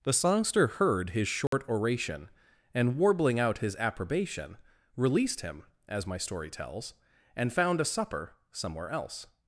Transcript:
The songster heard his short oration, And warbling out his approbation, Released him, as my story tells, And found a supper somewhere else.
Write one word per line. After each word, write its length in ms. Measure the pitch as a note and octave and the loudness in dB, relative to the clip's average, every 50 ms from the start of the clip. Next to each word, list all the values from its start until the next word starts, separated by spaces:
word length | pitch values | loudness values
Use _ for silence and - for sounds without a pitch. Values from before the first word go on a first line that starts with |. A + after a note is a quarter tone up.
| _ | _
The 100 | C3+ B2+ | 2 2
songster 520 | - - F3 G3 G#3+ A3 - - A3 D#3+ | 4 4 4 4 4 2 2 4 4 4
heard 460 | A2+ - - G3 F3 A2 F#2 F2+ F2+ | 4 4 2 2 4 4 2 0 0
his 160 | F2+ A2+ G#2 | 0 0 0
short 400 | - - - - - - C3 - - | 0 0 -2 0 0 0 0 0 -2
oration, 600 | A2+ G#2 G#2+ A#2 B2 A#2+ - - D#2 C#2+ D2+ - - _ _ _ _ _ _ _ - | 0 0 2 2 0 0 -2 -6 -6 -8 -10 -16 -20 _ _ _ _ _ _ _ 0
And 240 | B2 A#2+ B2 B2 | 2 2 2 4
warbling 420 | C#3+ F3+ G#3 G3+ E3+ D#3+ C3 A#2+ A#2 | 4 4 4 4 4 4 2 4 4
out 200 | A#2+ A#2 G#2 - | 2 2 0 0
his 160 | A2+ G#2 G2+ | -2 -4 -2
approbation, 840 | - A2+ A2+ - - F#2+ F2 C#3+ F3+ G3 - - - D2+ C#2+ G2 - - - _ _ _ _ _ | -2 -4 -4 -2 -4 -6 -2 -2 -2 -2 -4 -6 -10 -10 -10 -14 -20 -20 -20 _ _ _ _ _
Released 460 | - B2+ C3 C3+ G3+ C4 - - - | 0 2 4 4 2 2 0 -2 -6
him, 240 | - E2+ D2+ D2+ - _ _ _ _ | -6 -8 -10 -10 -16 _ _ _ _
as 200 | - G#2 G#2 G2 | -6 -6 -6 -4
my 100 | G2+ F#2 | -4 -4
story 320 | F2+ - - G2 E2+ D#2 D2+ | -4 -4 -6 -6 -8 -8 -10
tells, 460 | - - D#2 B1 C#2+ G#2+ - - - _ _ _ _ _ _ _ _ | -10 -10 -10 -8 -8 -10 -10 -12 -16 _ _ _ _ _ _ _ _
And 180 | - A#2+ B2 | -2 -2 0
found 300 | - F#3 F3+ F3+ F3 D#3+ | 2 2 2 2 2 0
a 40 | D3+ | 0
supper 520 | - - A3+ G#3+ - - D2+ E2 - - _ _ _ | 0 -2 -4 -4 -4 -6 -8 -8 -10 -14 _ _ _
somewhere 400 | _ - - F#2 D#2+ D#2+ F2 E2 | _ -8 -8 -6 -6 -6 -8 -6
else. 380 | D#3 D3+ - - - - - - _ _ _ | -6 -8 -8 -8 -12 -16 -16 -18 _ _ _